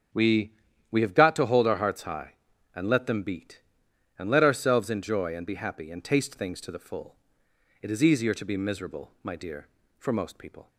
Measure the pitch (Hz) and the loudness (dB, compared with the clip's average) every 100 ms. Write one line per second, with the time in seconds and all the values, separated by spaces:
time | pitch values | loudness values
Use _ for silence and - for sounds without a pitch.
0 | _ 110 113 110 107 _ _ _ _ 113 | _ 2 4 4 0 _ _ _ _ 0
1 | 110 92 156 156 120 123 113 95 101 - | 2 6 6 6 4 4 4 2 0 -2
2 | - 80 71 _ _ _ _ 87 95 123 | -8 -10 -10 _ _ _ _ -8 0 0
3 | 127 110 98 85 - - _ _ _ _ | 0 -4 -4 -8 -12 -20 _ _ _ _
4 | _ - 95 143 151 123 135 123 104 107 | _ -10 0 4 4 2 2 0 0 -6
5 | 92 107 87 85 87 95 107 - 78 85 | -2 -2 -2 -6 -8 -8 -8 -8 -12 -12
6 | - 143 - - 92 85 - 85 - 87 | -2 -2 -2 -8 -8 -8 -12 -14 -10 -12
7 | 69 _ _ _ _ _ _ _ 104 107 | -12 _ _ _ _ _ _ _ -8 2
8 | 160 143 113 101 98 98 98 95 90 76 | 4 4 2 -2 -4 -2 -2 -4 -8 -10
9 | 69 _ 101 85 87 76 - _ _ _ | -14 _ -10 -8 -10 -10 -14 _ _ _
10 | - 113 85 - 78 - - | -4 -4 -4 -12 -20 -20 -20